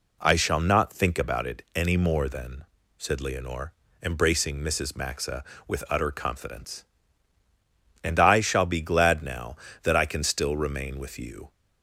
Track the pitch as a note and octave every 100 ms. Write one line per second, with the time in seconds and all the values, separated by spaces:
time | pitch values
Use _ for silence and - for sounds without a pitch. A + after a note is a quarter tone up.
0 | _ _ - E2 - D#2 E2+ G2+ - -
1 | F#2+ E2+ B1+ B1 B1 A#1+ _ E2 E2+ F2+
2 | F2 D#2 C#2 C#2 B1+ C2+ - _ _ _
3 | - C#2+ C2+ C2 B1 B1 D#2 _ _ _
4 | - D#2+ E2 E2 D#2 C#2+ D#2 - C2 -
5 | C2 C2 - B1+ - - - - - D2
6 | D2 - C2 B1 - - - - _ _
7 | _ _ _ _ _ _ _ _ _ _
8 | D#2+ E2 F2 G#2+ G#2+ G2+ F2+ E2+ D#2+ E2+
9 | E2+ D#2+ D2 A#1+ A#1 C2+ - - - D#2+
10 | D2+ D#2 D2 - D2 D2 D2 C#2 C2+ C2+
11 | C#2 - A#1+ - - _ _ _